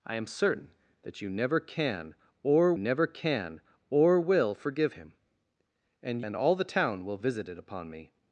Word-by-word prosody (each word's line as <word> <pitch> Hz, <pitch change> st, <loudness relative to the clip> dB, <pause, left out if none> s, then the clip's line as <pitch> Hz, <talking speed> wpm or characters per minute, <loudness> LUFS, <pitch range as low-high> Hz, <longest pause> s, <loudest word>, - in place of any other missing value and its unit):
I 115 Hz, -, -6 dB
am 110 Hz, 0 st, -4 dB
certain -, -, -1 dB, 0.3 s
that -, -, -13 dB
you 100 Hz, -, -7 dB
never 125 Hz, +12 st, 0 dB
can 100 Hz, -, -4 dB, 0.3 s
or 160 Hz, +6 st, +5 dB
never 130 Hz, +10 st, +1 dB
can 110 Hz, -, -4 dB, 0.3 s
or 165 Hz, +6 st, +6 dB
will 170 Hz, -, +3 dB
forgive 145 Hz, +4 st, -2 dB
him! 80 Hz, -1 st, -19 dB, 0.9 s
And 120 Hz, -1 st, -5 dB
and 105 Hz, -3 st, -7 dB
all 165 Hz, +7 st, +3 dB
the 185 Hz, 0 st, -2 dB
town 110 Hz, -, -1 dB
will 100 Hz, 0 st, -6 dB
visit 110 Hz, -3 st, -4 dB
it 90 Hz, -, -12 dB
upon 90 Hz, -5 st, -12 dB
me!" 80 Hz, 0 st, -17 dB
120 Hz, 175 wpm, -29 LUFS, 95-155 Hz, 0.9 s, or